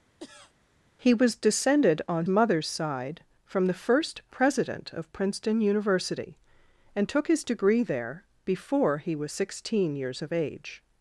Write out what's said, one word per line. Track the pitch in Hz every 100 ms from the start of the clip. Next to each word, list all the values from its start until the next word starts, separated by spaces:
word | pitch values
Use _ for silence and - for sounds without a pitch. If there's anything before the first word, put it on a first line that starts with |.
| _ _ 294 - - _ _ _ _ _
He | 247
was | 233 247
descended | - 214 - 262 294 220 156 -
on | 170 170
mother's | 196 226 165 -
side | - 156 131 131 170 _ _
from | _ 196 185
the |
first | 180 - 262 320 - _
president | - 262 262 156 - -
of | - 160
Princeton | - 196 - 226 220
University | 208 208 208 185 - 165 - - _ _ _ _ _ -
and | 208
took | 294 294
his | 311
degree | - 226 196 233
there | 226 135 117 156 _ _ -
before | 185 - 277 202 147
he | 170
was | 151 147
sixteen | - 196 - - 220 170
years | 143 127 131
of | 156
age. | 170 143 - - - _ _